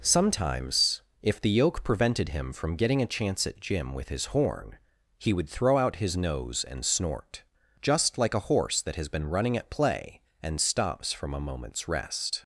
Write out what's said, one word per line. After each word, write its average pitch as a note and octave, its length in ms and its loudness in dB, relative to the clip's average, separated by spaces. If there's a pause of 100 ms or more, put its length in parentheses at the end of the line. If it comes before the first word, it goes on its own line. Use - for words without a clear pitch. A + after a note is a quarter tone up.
Sometimes, D2+ 1000 2 (180)
if - 180 2
the G#2+ 120 2
yoke B2+ 320 4
prevented A2+ 460 2
him C2 240 -4
from E2 220 -2
getting B2 280 2
a - 20 2
chance G2 400 -2
at - 140 -6
Jim D2 340 -2
with C2+ 160 -6
his C#2 160 -4
horn, F#2 520 -2 (420)
he A#2 120 2
would F2 160 0
throw C3 300 2
out B2+ 200 2
his F2+ 200 0
nose C#2 460 -2
and B1+ 200 -8
snort, - 600 -2 (400)
just - 340 2
like A#2 160 2
a A2 60 2 (100)
horse A2+ 320 2
that - 140 -6
has D2+ 140 -4
been D2+ 180 -2
running G#2 280 0
at - 140 -6
play - 520 -2 (200)
and D#2+ 180 -2
stops - 540 0
from C#2+ 220 -4
a C#2+ 40 -4
moment's C2+ 480 -6
rest. - 580 -4 (160)